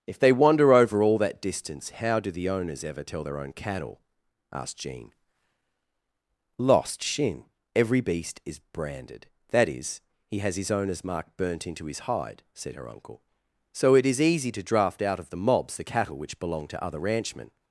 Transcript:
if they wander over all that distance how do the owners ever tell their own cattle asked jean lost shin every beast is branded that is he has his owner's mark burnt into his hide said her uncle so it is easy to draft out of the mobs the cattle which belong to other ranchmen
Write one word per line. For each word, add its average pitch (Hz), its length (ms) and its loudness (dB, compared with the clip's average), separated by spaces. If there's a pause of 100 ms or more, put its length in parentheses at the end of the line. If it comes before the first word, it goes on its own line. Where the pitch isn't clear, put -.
if 98 120 -10
they 131 120 8
wander 143 420 8
over 107 280 6
all 107 180 4
that - 220 0
distance 80 500 -8
how 113 280 -2
do 101 120 -4
the 87 180 -4
owners 87 340 -4
ever 71 200 -8
tell 78 200 -8
their 73 160 -6
own 69 140 -8
cattle 82 500 -8 (500)
asked - 260 -8
jean 62 360 -12 (1400)
lost 123 440 4
shin 101 440 -2 (300)
every 120 260 4
beast 85 440 -4
is 78 140 -12
branded 69 680 -10 (220)
that 113 200 4
is 65 320 -10 (240)
he 101 140 -6
has 98 160 -2
his 98 160 -4
owner's 98 320 -2
mark 87 340 -8
burnt 87 300 -4
into 82 180 -10
his 73 140 -10
hide 73 440 -6 (100)
said 62 220 -12
her 64 140 -14
uncle 55 320 -20 (500)
so 135 220 4
it 131 120 6
is 131 140 2
easy 156 320 2
to 101 120 -8
draft 101 380 2
out 98 180 -2
of 85 100 -16
the 87 60 -10
mobs 101 420 0
the - 60 -10
cattle 101 360 -2
which 73 220 -10
belong 80 300 -4
to - 140 -10
other 80 160 -8
ranchmen 95 520 -4 (200)